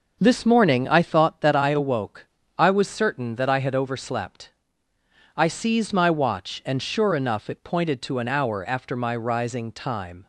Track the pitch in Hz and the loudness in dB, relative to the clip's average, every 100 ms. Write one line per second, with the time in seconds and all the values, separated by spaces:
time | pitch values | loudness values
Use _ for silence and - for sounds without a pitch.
0 | _ _ 196 247 226 240 190 123 127 160 | _ _ 4 4 4 6 6 4 4 2
1 | 175 160 160 _ 151 143 139 147 139 117 | 4 2 2 _ 2 2 2 0 0 -2
2 | 101 - _ _ _ - 170 196 196 - | -4 -12 _ _ _ 2 4 4 -2 -2
3 | 220 - 120 113 131 135 135 131 135 131 | -4 -2 -8 -2 0 0 0 -2 -4 -8
4 | - 120 95 _ - _ _ _ _ _ | -6 -6 -6 _ -20 _ _ _ _ _
5 | _ _ _ - 165 - 226 226 208 196 | _ _ _ 0 0 0 0 0 0 2
6 | 175 156 131 95 - - - 131 - - | 2 2 0 -2 -8 -12 -4 -4 -4 -2
7 | 214 156 131 107 - - - 175 165 131 | 0 0 -2 -4 -6 -12 -6 -2 -2 -4
8 | - 127 120 139 127 101 90 127 - 127 | -4 -4 -2 -2 -2 -4 -4 -6 -4 -4
9 | 120 120 117 117 120 123 113 - 143 110 | -4 -4 -2 -2 -2 -6 -8 -8 -6 -6
10 | 90 90 | -8 -14